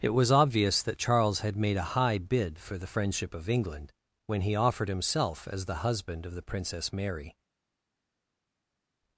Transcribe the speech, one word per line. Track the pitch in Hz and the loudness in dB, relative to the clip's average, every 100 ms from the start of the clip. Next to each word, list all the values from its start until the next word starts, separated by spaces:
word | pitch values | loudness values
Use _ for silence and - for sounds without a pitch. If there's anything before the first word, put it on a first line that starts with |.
It | 120 | 2
was | 117 120 | 2 6
obvious | 139 151 113 101 - | 6 6 4 4 2
that | - - | -2 -4
Charles | - 120 107 98 | 2 4 4 2
had | 107 | -2
made | 104 104 98 | 0 0 0
a | 90 | 0
high | 131 127 107 | 0 2 0
bid | 90 127 90 78 | 0 0 0 -6
for | - 95 | -10 -8
the | 90 | -4
friendship | 110 101 - 90 | -2 0 -2 -6
of | 85 82 | -6 0
England | 123 92 76 73 _ _ _ - | 0 0 -6 -14 _ _ _ -4
when | 104 | 0
he | 98 104 | 2 4
offered | 123 - 101 | 2 2 -2
himself | 95 - 156 113 80 - | -2 0 0 0 -2 -8
as | 95 92 | -8 -6
the | 87 | -2
husband | 120 113 - 82 87 | -2 -2 -4 -8 -8
of | |
the | 87 | -10
Princess | - 101 87 85 - | -6 -6 -6 -6 -6
Mary. | 95 101 82 73 _ _ _ _ _ _ _ _ _ _ _ _ _ _ _ _ _ _ | -4 -4 -6 -10 _ _ _ _ _ _ _ _ _ _ _ _ _ _ _ _ _ _